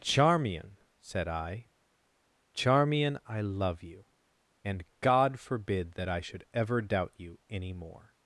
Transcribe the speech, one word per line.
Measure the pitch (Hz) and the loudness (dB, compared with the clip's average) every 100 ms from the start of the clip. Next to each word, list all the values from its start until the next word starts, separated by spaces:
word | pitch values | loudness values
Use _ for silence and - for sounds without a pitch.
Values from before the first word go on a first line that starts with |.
"Charmian!" | - - 151 170 123 85 98 - _ _ | 2 4 6 4 0 -4 -8 -20 _ _
said | - 98 85 | -8 -4 -2
I, | 82 82 104 - _ _ _ _ _ _ _ _ | -4 -4 -8 -12 _ _ _ _ _ _ _ _
"Charmian | - 127 135 147 151 147 143 | -2 4 4 4 2 0 -2
I | - 110 | -6 -4
love | 104 98 95 87 | -2 0 0 -2
you! | 85 90 - _ _ _ _ _ | -10 -18 -20 _ _ _ _ _
and | 101 95 - _ | -6 -6 -8 _
God | 127 127 139 131 | 4 6 4 0
forbid | - 123 101 98 85 | -6 -6 0 -2 -2
that | 90 90 | -4 -4
I | 87 | -4
should | 85 92 - | -4 -12 -6
ever | 120 110 120 | -2 0 0
doubt | 104 98 90 - | 2 0 0 -6
you | 87 82 _ | -16 -16 _
any | 101 92 | -8 -6
more." | 90 82 - 110 _ | -8 -12 -16 -20 _